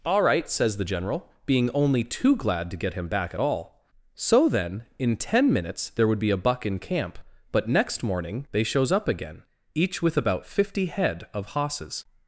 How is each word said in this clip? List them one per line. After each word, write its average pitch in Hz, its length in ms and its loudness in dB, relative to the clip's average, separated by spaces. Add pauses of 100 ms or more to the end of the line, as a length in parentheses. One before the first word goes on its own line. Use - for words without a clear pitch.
"'All 190 160 2
right,' 151 280 2
says 110 280 0
the 101 80 0
General, 98 460 -4 (140)
being 127 260 4
only 139 320 2
too 262 320 2
glad 87 360 -2
to 95 60 -8
get 90 180 -4
him 87 120 -6
back 90 260 -2
at - 80 -4
all. 110 460 -4 (300)
"So, 277 340 4
then, 98 360 -2 (120)
in 117 200 0
ten 262 340 2
minutes 87 380 -2
there 113 180 2
would 110 120 2
be 104 120 2
a 98 60 2
buck 123 280 0
in 98 140 -2
camp, 120 400 -6 (320)
but 107 160 0
next 175 360 0
morning 95 480 -4
they 107 120 0
shows 135 280 0
up - 180 0
again, 82 340 -6 (320)
each 170 260 -2
with 165 160 0
about 104 280 0
fifty 196 420 0
head 131 460 -2
of 101 140 -4
hosses. 143 580 -6 (220)